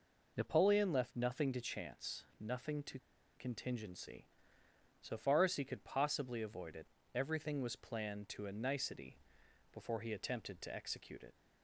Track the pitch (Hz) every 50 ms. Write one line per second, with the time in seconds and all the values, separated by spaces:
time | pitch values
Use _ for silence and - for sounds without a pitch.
0 | _ _ _ _ _ _ _ - 110 - - 160 185 202 208 208 208 190 156 131
1 | 120 - - 123 120 123 127 - 151 135 123 123 - - - 104 87 73 60 -
2 | - - - - - - - - 107 107 127 123 - - 151 147 143 - - 131
3 | _ _ _ _ _ _ _ - - 127 117 - - 127 123 113 107 95 90 -
4 | - - - - - - _ _ - - - - - - _ - - - _ _
5 | - - 117 110 - 135 143 160 185 175 - - 135 - 123 107 - - - 135
6 | 143 147 - - 131 131 123 117 110 104 110 92 90 82 80 82 80 - _ _
7 | _ _ - 120 135 147 160 156 - 151 147 143 127 120 - - - - 123 110
8 | 107 104 104 104 104 - - - 104 101 98 107 117 131 143 139 - - 104 -
9 | 67 65 - - - - - - - - - - - - - 110 - - 117 107
10 | 107 117 107 98 - - 127 113 - - 92 - - - - 104 - - - -
11 | - - 69 - - 58 - _ _ _ _ _